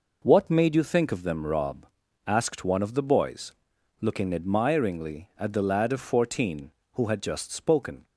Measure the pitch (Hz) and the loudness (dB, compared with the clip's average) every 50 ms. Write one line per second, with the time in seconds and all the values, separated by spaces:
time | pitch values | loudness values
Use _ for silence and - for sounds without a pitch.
0 | _ _ _ _ - 117 151 196 - - 165 160 165 165 151 160 151 - - 175 | _ _ _ _ 4 6 6 6 6 4 2 4 4 4 4 2 0 2 0 0
1 | 160 135 113 90 87 90 82 80 76 76 78 78 71 69 65 69 - _ _ _ | 0 0 -2 -4 -2 -4 -4 -4 -4 -2 -2 -2 -2 -4 -6 -10 -18 _ _ _
2 | _ _ _ _ _ 104 104 113 - - - - - 92 92 95 101 104 120 139 | _ _ _ _ _ 0 0 0 0 -2 -10 -6 -2 0 0 0 0 -2 -2 -4
3 | 139 135 143 104 76 65 60 - - - _ _ _ _ _ _ _ _ _ _ | 0 2 2 2 2 0 -6 -12 -16 -18 _ _ _ _ _ _ _ _ _ _
4 | 110 107 - - 101 92 87 82 82 95 98 107 113 139 160 156 120 98 87 82 | -4 -4 -2 -2 -2 -2 -2 -2 -2 0 0 2 2 2 0 0 0 -2 -4 -4
5 | 80 78 76 73 87 _ _ - 98 107 104 107 98 98 95 101 110 117 135 131 | -8 -8 -10 -10 -14 _ _ -8 -8 -4 -2 0 0 2 2 0 0 0 -2 -6
6 | - - - 120 120 117 - - 127 95 78 73 69 - _ _ _ _ _ - | -4 0 2 2 2 0 -2 -4 -2 -2 -4 -8 -12 -16 _ _ _ _ _ -4
7 | 120 104 110 101 - - 78 - - - - - _ - 160 143 - - 71 - | -2 -2 -2 -4 -4 -6 -6 -6 -8 -10 -12 -4 _ 2 2 2 2 -6 -12 -12
8 | - _ _ | -20 _ _